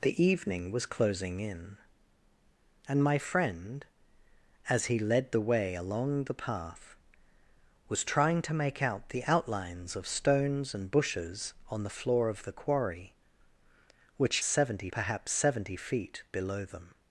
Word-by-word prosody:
The 170 - +3
evening 100 - +2
was 125 +1 -1
closing 95 -4 0
in; 100 -1 -8 1.1
and 140 +1 +3
my 145 0 +4
friend, 135 - -1 0.8
as - - +3
he 120 - +2
led 120 +4 +2
the 115 - +3
way 105 -5 +1
along 120 +11 -1
the 135 - -4
path, 90 -9 -8 0.9
was - - 0
trying 160 +4 +4
to 160 - -3
make 145 -3 -1
out 135 -3 -1
the 125 0 -4
outlines 95 - 0
of - - -7
stones 140 -1 +2
and 95 -2 -6
bushes 100 - 0 0.2
on 110 -1 -4
the 100 -1 -7
floor 120 -2 +2
of 105 - -6
the - - -8
quarry, 105 - -2 1.0
which - - +3
seventy 110 -10 +2
perhaps - - -2
seventy 105 -10 +2
feet - - -5
below 100 +1 -4
them. 90 -2 -16
115 Hz, 140 wpm, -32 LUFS, 95-140 Hz, 1.1 s, my